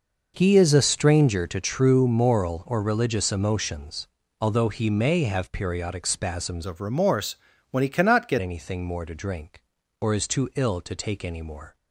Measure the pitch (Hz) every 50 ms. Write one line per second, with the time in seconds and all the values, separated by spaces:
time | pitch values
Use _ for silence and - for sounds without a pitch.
0 | _ _ _ _ _ _ _ - 175 190 202 196 185 151 147 143 - - - -
1 | - 147 151 156 151 127 101 92 87 82 - 95 - - - - 131 131 131 131
2 | 127 123 117 113 120 127 120 104 92 85 85 82 - - 120 110 101 107 107 110
3 | 120 117 110 104 - - 110 98 101 104 110 104 - - 90 76 71 78 - -
4 | - _ _ _ _ _ _ _ 110 110 104 117 117 110 - - 110 107 104 104
5 | 113 139 170 180 151 110 95 95 90 - - - 101 90 87 90 87 87 90 90
6 | - - - _ - 90 87 87 - - 90 85 78 95 85 - 101 104 123 156
7 | 196 202 143 107 95 - - _ _ _ _ _ _ _ - 131 135 135 - -
8 | 175 - 180 - - - 139 117 98 90 87 85 - - 95 90 90 87 87 87
9 | 82 82 82 80 98 98 92 80 76 - _ - _ _ _ _ _ _ _ _
10 | 123 110 107 101 - - - 139 131 - _ 147 131 117 98 90 - - 98 -
11 | - 110 104 - - 85 85 82 80 80 76 73 82 - _ _ _ _